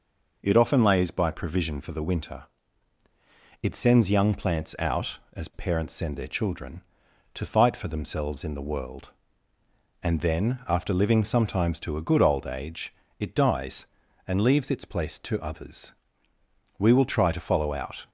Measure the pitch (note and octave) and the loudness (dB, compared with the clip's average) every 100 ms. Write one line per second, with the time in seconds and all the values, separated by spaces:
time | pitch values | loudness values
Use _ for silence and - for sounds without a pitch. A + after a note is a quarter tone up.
0 | _ _ _ _ G2 G#2 A#2 C3+ A2 F#2+ | _ _ _ _ 4 4 6 4 4 4
1 | F2 - E2 - D#2+ F2+ D#2+ D2 - D2+ | 2 0 -2 -2 -2 -2 -2 -6 -6 -6
2 | D#2+ E2+ - C2+ - _ _ _ _ _ | -2 -2 -4 -14 -16 _ _ _ _ _
3 | _ _ _ _ _ _ G2+ - A#2+ B2 | _ _ _ _ _ _ -4 0 4 6
4 | G2 G2+ G2+ G2 G2 E2 D#2+ - D#2+ C#2+ | 6 4 2 0 0 -2 -4 -4 -2 -2
5 | - - _ - D#2+ - - E2 D#2 - | -4 -10 _ -10 -10 -6 -2 -2 -2 -4
6 | D#2+ C#2 C2+ - G#2 F2 C2 E2 _ _ | -4 -6 -8 -4 -4 -4 -10 -14 _ _
7 | _ _ _ - G#2+ G#2+ A#2+ - E2+ D#2 | _ _ _ -10 -2 4 4 2 -6 -4
8 | D2+ D#2 D2 C#2+ E2 C#2+ C#2+ D2 B1+ C2+ | -4 -4 -4 -4 -6 -6 -4 -4 -6 -12
9 | - _ _ _ _ _ _ _ _ _ | -18 _ _ _ _ _ _ _ _ _
10 | E2+ E2 E2 D#2+ A2 B2+ - F2 - F#2 | -2 2 2 2 0 -2 -2 -2 0 0
11 | G2+ A2+ G#2+ A#2+ A2+ F#2+ E2+ E2 - D#2 | 4 2 2 0 0 0 0 -2 -4 -6
12 | E2 D#3 E2+ C#2+ C2 C2 D2 E2 - _ | 0 4 4 2 -4 -8 -8 -10 -12 _
13 | _ _ G2 C#3 C3+ C#2 C2 - - _ | _ _ -4 0 2 0 -4 -6 -8 _
14 | _ _ - F#2+ A2+ C#3+ - C3+ - F#2 | _ _ -4 0 4 2 0 -6 -4 -4
15 | D2+ - - A2 D#2 D2+ C#2+ - - _ | -2 -4 -4 -4 -4 -8 -12 -12 -12 _
16 | _ _ _ _ _ _ _ - G#2+ B2+ | _ _ _ _ _ _ _ 2 6 6
17 | B2+ - F2+ E2 - E2+ D2+ C#2+ C2+ - | 4 4 2 2 0 0 2 -2 -6 -12
18 | - | -16